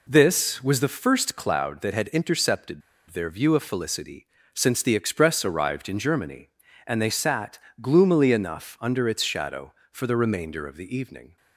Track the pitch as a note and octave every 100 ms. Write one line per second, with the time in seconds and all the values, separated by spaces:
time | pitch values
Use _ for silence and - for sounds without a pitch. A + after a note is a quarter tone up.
0 | - D3 D3 F3+ - - C3 C3+ C#3 -
1 | B3 C4 - - G#2 D2 C#2+ D2+ G#2 G2+
2 | G#2 D#3+ E3+ D#3+ - G#2 - D2+ _ _
3 | _ F2+ E2+ F2 D3 D#3 - G2 D#2+ -
4 | D2 C#2 _ _ _ - C3 A#2+ - G#2
5 | - - D#3 - G2+ E2 D2 D2 - G2+
6 | C3+ D#3 D#2 B1+ - _ _ - - A2+
7 | A2 - D#3 B2 G2+ - - - A#2+ E3
8 | F#3+ E3 C3+ A2+ F2+ D#2 - - A#2 B2+
9 | A#2+ A2 - - C#2+ C2+ C#2 _ _ -
10 | B2 A#2+ A#2 G2 D#2+ D#2 C#2+ C#2+ F#2 B2+
11 | B2+ B1+ A#1+ _ _